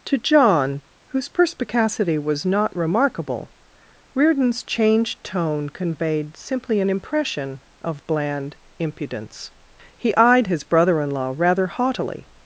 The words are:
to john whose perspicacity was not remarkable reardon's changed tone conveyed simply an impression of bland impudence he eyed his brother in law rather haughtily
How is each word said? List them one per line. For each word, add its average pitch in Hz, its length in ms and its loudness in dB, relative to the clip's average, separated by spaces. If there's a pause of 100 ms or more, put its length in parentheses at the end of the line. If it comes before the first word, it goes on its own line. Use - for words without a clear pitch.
to 277 120 0
john 175 640 4 (260)
whose 262 220 -4
perspicacity 220 880 0
was 147 280 -2
not 202 300 0
remarkable 165 760 -2 (640)
reardon's 269 500 2
changed 220 600 0
tone 151 460 -2
conveyed 156 640 -4
simply 247 440 -4
an 196 100 2
impression 185 720 -4 (200)
of 156 260 -8
bland 147 480 -2 (240)
impudence 139 720 -8 (440)
he - 200 -2
eyed 240 320 4
his 175 160 -2
brother 170 360 4
in 143 120 -2
law 131 240 -4
rather 180 320 2
haughtily 247 600 -4 (180)